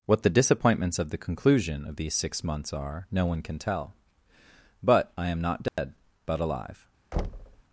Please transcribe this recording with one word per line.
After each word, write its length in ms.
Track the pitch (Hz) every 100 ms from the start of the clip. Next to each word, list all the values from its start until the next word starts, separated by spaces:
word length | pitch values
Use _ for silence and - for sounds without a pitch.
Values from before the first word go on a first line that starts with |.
What 180 | - 104
the 60 | 98
disappointments 680 | 85 120 110 120 110 90 -
of 140 | 76
the 60 | -
conclusion 680 | - 82 135 139 82 71
of 140 | 76 76
these 180 | 78
six 300 | - - -
months 300 | 90 76 73
are 340 | 76 69 76 90
no 140 | 92
one 160 | 87 82
can 160 | - 78
tell. 380 | - 92 73 - _ _ _ _ _ _ _ _
But 280 | 104 113 - -
I 120 | 87
am 120 | 82
not 220 | 85 -
dead, 320 | - - 69 - _ _
but 140 | - 80
alive." 480 | 80 65 50 - _ _ _ - - - - - _